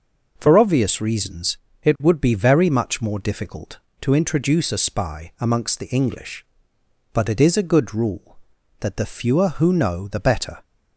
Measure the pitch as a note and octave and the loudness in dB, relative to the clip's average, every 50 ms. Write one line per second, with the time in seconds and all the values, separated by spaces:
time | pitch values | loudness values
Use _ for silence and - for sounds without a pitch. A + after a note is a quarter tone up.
0 | _ _ _ _ _ _ _ _ - D3 D#3 G3+ A#3 G#3 F3 C3 G#2+ F#2 - - | _ _ _ _ _ _ _ _ 2 6 6 6 6 6 4 2 2 0 -2 -4
1 | G#2+ A2 A2+ G#2 F#2 E2+ D#2+ E2+ F2 - - - _ _ _ _ _ D3+ D3 - | -4 -2 -2 -2 -4 -6 -10 -8 -8 -8 -8 -8 _ _ _ _ _ 0 0 4
2 | C#3 E3 F3+ D3 - B2 A#2 G2 G#2+ B2 C#3 D#3+ F#3 F3 C#3+ B2 - - - - | 2 2 2 4 2 0 0 4 4 4 4 4 4 2 2 0 -2 -2 -6 -4
3 | A#2 G#2+ G#2+ G2+ - G#2 G2 - G2+ - - - E2+ _ - - _ _ _ _ | -4 -4 -4 -4 -4 -6 -6 -6 -8 -10 -10 -14 -14 _ -18 -20 _ _ _ _
4 | - C#3+ C3+ D3+ E3 - - D3 A#2 - D3+ E3+ - - A2 G2 - - _ A2+ | 0 2 2 2 2 0 -2 -2 0 2 0 0 0 -2 -4 -4 -6 -4 _ -4
5 | F#2+ D#2+ D2+ D#2 E2 E2+ _ _ A#2+ A#2 A#2+ A#2 A2 - - - G2 - B2 C3 | -6 -6 -8 -12 -14 -16 _ _ -2 0 0 0 -2 -6 -8 -8 -6 -2 0 0
6 | C#3 A#2+ - - - - - - _ _ _ _ _ _ _ _ _ _ _ _ | 0 0 -2 -6 -12 -14 -16 -16 _ _ _ _ _ _ _ _ _ _ _ _
7 | _ _ _ A#2+ G#2 A#2 A2 G2+ C#3 E3+ E3+ G#3+ G3 D#3+ F3 D#3 B2 G2 G#2 G#2+ | _ _ _ -2 -2 0 2 4 4 4 4 0 0 2 2 2 2 0 -4 -2
8 | A#2 A2 F2+ - _ - - - - _ _ _ _ _ _ _ - G2+ - - | -2 -2 -2 -6 _ -20 -20 -20 -20 _ _ _ _ _ _ _ -8 -6 -4 -4
9 | G#2 - - - - A#2 B2+ E3 G3 F3+ - - D#3 F3 F#3 E3+ C3 F#2 F2 F2 | -6 -6 -6 -4 -2 0 2 2 2 0 0 0 0 2 2 2 0 0 -2 -6
10 | G2 G2 - G#2 - C3 A2+ - - - A2 - _ _ _ _ _ _ _ | -8 -8 -8 -4 -2 -2 -2 -2 -4 -10 -12 -18 _ _ _ _ _ _ _